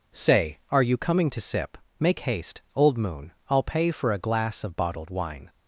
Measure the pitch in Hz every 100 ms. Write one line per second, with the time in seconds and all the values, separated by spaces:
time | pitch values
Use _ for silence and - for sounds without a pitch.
0 | _ - - 117 80 - _ 139 123 123
1 | - 175 160 - - 98 71 - _ _
2 | 160 180 - 98 - - _ 127 147 117
3 | 104 76 78 _ - 135 - 160 170 -
4 | 123 101 113 113 113 - 101 85 87 80
5 | 80 92 85 73 - _